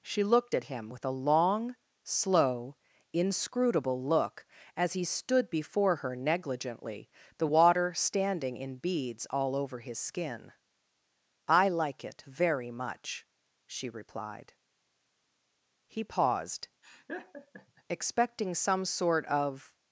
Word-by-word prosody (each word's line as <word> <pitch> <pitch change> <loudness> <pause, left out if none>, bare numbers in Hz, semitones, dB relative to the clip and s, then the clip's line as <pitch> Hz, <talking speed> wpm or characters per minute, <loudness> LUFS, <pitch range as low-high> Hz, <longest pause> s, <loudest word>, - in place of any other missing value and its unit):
She 205 - -1
looked 240 +3 +4
at - - +1
him 120 -6 -8
with 125 +3 -14
a 130 0 -2
long, 185 - +3 0.3
slow 135 -8 +2 0.4
inscrutable 175 - +1
look, 160 +4 +1 0.3
as 175 0 0
he 185 -1 -2
stood 255 +7 +1
before 175 +4 +1
her 130 -3 -5
negligently, 125 - -3 0.3
the 160 - +2
water 175 +3 +6
standing 180 - 0
in 135 0 -8
beads 130 -8 -3
all 135 -1 -1
over 135 -3 -4
his 120 0 -7
skin. 150 -11 -6 1.0
"I 190 +2 +7
like 160 -7 -2
it - - -12
very 140 -4 0
much," 120 0 -7 0.4
she - - -6
replied. - - -11 1.3
He 220 - -6
paused, - - -1 1.2
expecting 235 -6 -1
some 190 +2 +1
sort 170 -3 +1
of 145 -2 -2
160 Hz, 115 wpm, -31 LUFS, 130-185 Hz, 1.3 s, I